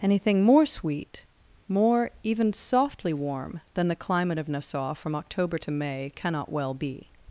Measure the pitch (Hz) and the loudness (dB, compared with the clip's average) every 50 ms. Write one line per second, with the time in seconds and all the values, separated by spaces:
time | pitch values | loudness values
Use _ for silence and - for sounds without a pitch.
0 | - 196 202 190 - 214 202 190 196 220 269 302 311 - - - - 156 147 147 | 4 4 2 4 4 2 4 6 8 8 8 8 6 4 0 -4 -4 -4 -4 -4
1 | - _ - - - _ _ _ _ _ - _ _ - 190 196 214 226 240 240 | -6 _ -16 -20 -20 _ _ _ _ _ -20 _ _ -2 2 2 4 4 4 2
2 | 240 - - - - 220 220 220 226 214 196 - - - - 254 285 285 - - | 0 -2 -6 -6 -4 -4 0 2 0 0 0 -2 -4 2 2 2 2 2 -4 -6
3 | - 180 156 143 143 143 139 135 131 - - 160 _ _ _ 185 175 175 170 - | -4 -4 -2 -2 -2 -4 -4 -6 -8 -8 -10 -12 _ _ _ 0 0 0 0 -2
4 | - - 185 175 180 180 165 160 151 160 147 143 135 - - 143 135 135 151 - | -2 -2 0 0 0 0 -2 -2 -4 -4 -4 -4 -4 -4 -4 -4 -4 -4 -6 -6
5 | - 156 151 151 - _ - - 180 170 170 160 - - 151 147 147 143 135 135 | -6 -4 -4 -4 -6 _ -2 -2 -2 -2 -2 -6 -4 -4 -4 -4 -4 -4 -6 -6
6 | 135 143 - - - 175 165 147 127 - 139 151 139 131 135 135 151 139 127 - | -8 -10 -10 -6 -4 -2 -2 -2 -4 -4 -4 -4 -4 -4 -4 -4 -6 -6 -6 -10
7 | - - - - - - | -16 -20 -20 -20 -20 -20